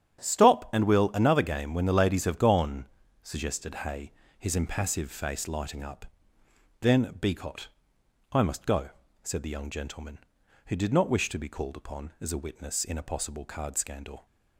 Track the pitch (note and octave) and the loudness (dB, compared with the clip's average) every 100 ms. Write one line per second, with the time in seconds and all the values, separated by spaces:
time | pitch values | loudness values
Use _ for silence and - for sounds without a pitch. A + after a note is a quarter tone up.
0 | _ _ - - A3+ A#3 - A2 G#2 G2+ | _ _ -6 8 8 8 0 2 6 6
1 | G2+ G#2 A#2+ D#3 E2+ D2 C#2+ E2 F#2 F#2+ | 6 4 4 4 2 -2 -2 0 4 6
2 | F#2+ F#2+ F2+ D#2+ A#2 F#2+ D2+ C#2 B1+ _ | 4 4 0 4 4 6 2 -6 -12 _
3 | _ _ - D2+ D2 - - - D2+ C#2+ | _ _ -12 -6 -6 -6 -10 -8 -8 -8
4 | C#2+ _ _ _ G2 F2 D#2+ - F#2 - | -12 _ _ _ -2 0 0 -2 -2 -4
5 | C#2+ - D2+ C#2 - D#2 C#2+ D2 C#2+ C#2+ | -6 -6 -6 -6 -6 -6 -6 -8 -12 -12
6 | - _ _ _ _ _ _ _ A#2 B2+ | -18 _ _ _ _ _ _ _ 4 4
7 | A2+ F#2 G#2 E2 - - - _ _ _ | 2 -2 -2 -2 -8 -12 -18 _ _ _
8 | _ _ _ C3+ F#2+ - - F#2+ C#2 - | _ _ _ 0 0 0 0 0 -2 -18
9 | _ _ - D#2+ D2+ D2 C#2+ D2+ C#2+ - | _ _ -8 -6 -6 -8 -8 -8 -8 -10
10 | D2 C#2+ _ _ _ _ - F#2 G#2 D3+ | -14 -16 _ _ _ _ -6 -2 2 2
11 | F#3+ A2+ - E2 D2 - C#2 - - C#2+ | 2 0 -2 -6 -10 -8 -8 -8 -12 -12
12 | D2+ _ E2 D#2+ D2+ - - - - D#2+ | -12 _ -8 -6 -8 -12 -8 -8 -6 -8
13 | - D2 - D2 C#2+ - D2+ - - C#2 | -6 -6 -6 -10 -12 -10 -6 -6 -6 -10
14 | C#2 C2+ _ _ _ | -14 -16 _ _ _